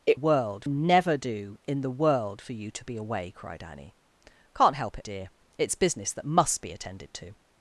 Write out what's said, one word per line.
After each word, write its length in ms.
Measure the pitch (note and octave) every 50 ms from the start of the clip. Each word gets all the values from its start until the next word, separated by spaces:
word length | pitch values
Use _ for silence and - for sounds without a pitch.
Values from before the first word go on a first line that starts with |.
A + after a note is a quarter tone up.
| _
"It 140 | - C#3+
world 520 | C3 C#3 D#3+ D3+ C3+ A#2+ G#2+ G2+ G#2 -
never 500 | C#3+ C#3+ C#3+ D#3 F3 F3+ F#3 F3 F3+ D3+
do 420 | C3+ - B2+ A2 G#2 G2+ G2+ G2+ - _
in 160 | - C#3+ C#3
the 80 | C3+ C3+
world 520 | B2+ B2+ D#3+ D#3 C#3+ B2 A2 G2+ G2 G#2
for 100 | - -
you 180 | B2 A2 G#2 G#2+
to 120 | - - -
be 120 | - A#2+
away," 360 | A2 G#2+ G#2+ A2+ G2 F2+ F2+
cried 300 | - - - F2+ E2+ D#2+
Annie. 320 | F2 D#2+ D2+ C#2+ C#2+ G2+ _ _ _ _ _ _ _ - _ _ _ _ _
"Can't 200 | - C4+ - C#3+
help 220 | C#3 C3 G#2 - -
it, 80 |
dear; 300 | - A2+ G2+ F#2+ F#2+ - _ _ _ _ _
it's 180 | - D#3 A2+ -
business 360 | _ G3 F3 - G#2 G2 - -
that 120 | - -
must 360 | C#3+ D#3 F3 D3+ - - -
be 100 | - F2+
attended 420 | E2 G#2 - F#2 F#2+ F#2 - - -
to." 200 | - E2 F2 - _ _ _ _ _